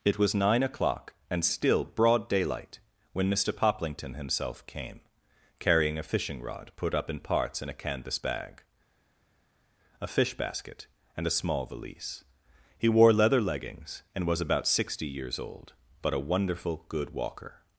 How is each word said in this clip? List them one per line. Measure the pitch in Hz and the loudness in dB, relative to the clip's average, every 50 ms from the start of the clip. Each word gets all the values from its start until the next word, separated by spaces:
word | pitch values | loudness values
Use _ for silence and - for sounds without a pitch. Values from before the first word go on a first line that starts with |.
| _ | _
It | 101 98 | 0 2
was | - 104 98 - | 4 2 2 2
nine | 101 98 101 113 123 135 | 2 2 4 4 2 0
o'clock | 135 - - 92 71 58 - - - _ _ _ _ | -2 -2 0 0 0 0 -2 -10 -20 _ _ _ _
and | 92 85 85 | -2 -2 0
still | - - - - 139 110 80 71 | -2 -2 0 2 4 4 4 2
broad | - - - 113 117 120 117 107 | -2 0 4 4 4 4 4 2
daylight | - 101 95 90 76 62 57 - _ - - _ _ _ _ _ _ _ | 0 0 0 2 0 -2 -4 -8 _ -20 -20 _ _ _ _ _ _ _
when | 92 95 98 | 0 0 2
Mister | 101 98 - - | 2 2 0 -2
Poplington | - - - 107 104 - 82 78 73 - - 67 64 | 0 2 2 2 2 0 -4 -6 -6 -8 -10 -10 -8
himself | 69 71 67 - - 71 62 57 - - | -8 -6 -6 -4 -4 -4 -6 -8 -10 -16
came, | - - 71 64 57 50 - _ _ _ _ _ _ _ _ _ _ _ _ | -12 -10 -10 -10 -10 -12 -18 _ _ _ _ _ _ _ _ _ _ _ _
carrying | - 95 85 82 78 76 78 80 | 2 4 4 4 4 2 -2 -4
a | 78 - - | -4 -2 -2
fishing | 101 - - 73 62 | -2 -2 -4 -8 -8
rod | 60 57 53 50 - - _ | -8 -10 -10 -10 -14 -16 _
put | - 87 82 76 | -6 -4 0 0
up | 76 - | -2 -2
in | - 76 71 | -2 -8 -8
parts | - - 92 73 62 60 - - | -4 -2 0 0 0 -2 -6 -8
in | 73 71 | -8 -8
a | 67 - | -10 -6
canvas | - 78 69 67 62 65 - | -6 -6 -6 -6 -6 -8 -8
bag, | - - 65 60 52 50 50 50 - _ _ _ _ _ _ _ _ _ _ _ _ _ _ _ _ _ _ _ _ _ _ _ _ _ _ _ _ | -4 -4 -4 -4 -4 -8 -12 -16 -20 _ _ _ _ _ _ _ _ _ _ _ _ _ _ _ _ _ _ _ _ _ _ _ _ _ _ _ _
a | 92 | -10
fish | - - - 127 - - | -2 0 0 0 0 -2
basket, | - - 50 - - - - - - - _ _ _ _ _ _ | -6 -6 -6 -6 -10 -12 -12 -18 -18 -20 _ _ _ _ _ _
and | - 82 | -4 -2
a | 80 - - | -2 -2 -2
small | - 87 78 67 64 | -2 -2 -2 -2 -4
valise. | - - 57 53 55 - - - - - - _ _ _ _ _ _ - - _ _ _ _ | -6 -8 -10 -10 -12 -12 -12 -12 -12 -12 -14 _ _ _ _ _ _ -20 -20 _ _ _ _
He | - | 2
wore | 113 110 110 113 117 | 4 8 10 10 10
leather | 110 104 107 113 135 127 | 10 8 6 6 6 4
leggings | 107 90 76 69 62 57 53 - 78 - - - _ _ _ | 2 0 -2 -2 -6 -10 -12 -12 -14 -14 -14 -16 _ _ _
and | 92 90 | -2 0
was | 82 85 80 | 2 2 0
about | 85 78 80 71 - - | 2 0 0 0 2 0
sixty | - - 113 - - - 82 | 0 0 -2 -4 -6 -8 -6
years | 73 69 67 65 62 - | -6 -6 -6 -6 -6 -6
old, | - 62 50 50 87 80 - - _ _ _ - _ | -8 -8 -10 -12 -14 -16 -20 -20 _ _ _ -20 _
but | - 73 | -2 0
a | 71 69 69 | 0 0 0
wonderful | 73 87 95 98 90 87 85 - 87 80 78 - | 2 2 2 2 0 -2 -2 -2 -4 -4 -4 -8
good | _ - 76 71 69 | _ -4 -4 -4 -4
walker. | - 65 60 55 - - 50 50 - - _ _ _ | -4 -6 -6 -6 -8 -10 -16 -16 -18 -20 _ _ _